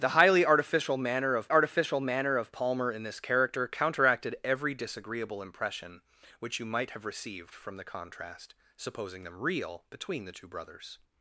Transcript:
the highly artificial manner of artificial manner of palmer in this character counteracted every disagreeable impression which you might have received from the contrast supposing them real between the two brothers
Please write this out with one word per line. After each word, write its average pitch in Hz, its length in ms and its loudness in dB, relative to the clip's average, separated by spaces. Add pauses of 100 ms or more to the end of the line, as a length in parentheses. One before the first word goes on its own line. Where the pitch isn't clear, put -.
the 131 140 0
highly 180 280 10
artificial 147 540 4
manner 131 380 0
of - 160 -2
artificial 151 520 4
manner 135 360 2
of 117 160 -2
palmer 127 400 0
in 110 100 -6
this 110 180 -8
character 127 480 2
counteracted 131 760 2
every 135 320 -2
disagreeable 110 680 -6
impression 90 600 -8 (360)
which - 220 -8
you 117 60 -8
might 117 260 -2
have 110 140 -12
received 98 440 -10
from - 260 -12
the 95 80 -12
contrast 87 680 -12 (220)
supposing 92 480 -8
them 90 160 -12
real 110 500 -4
between 131 360 -8
the 90 60 -12
two - 160 -18
brothers 82 520 -12 (200)